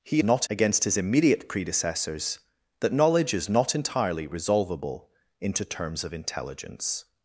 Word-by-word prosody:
He 155 +1 +2
not, 120 +2 +3
against 105 0 +3
his 105 -1 +2
immediate 110 - +3
predecessors, 75 -1 -1 0.4
that - - 0
knowledge 165 +3 +4
is - - -3
not 120 +7 +3
entirely 90 - -2
resolvable 90 +2 -2 0.3
into - - -2
terms 80 -2 -5
of - - -10
intelligence. 80 -1 -5
105 Hz, 130 wpm, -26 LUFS, 85-130 Hz, 0.4 s, knowledge